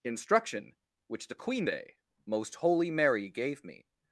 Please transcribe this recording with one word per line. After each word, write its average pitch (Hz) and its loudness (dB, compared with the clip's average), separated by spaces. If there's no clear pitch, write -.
INSTRUCTION 123 -2
WHICH 113 -8
THE - -12
QUEEN 233 -2
day 90 -4
MOST 110 -2
HOLY 170 2
MARY 127 2
GAVE 135 -4
ME. 80 -18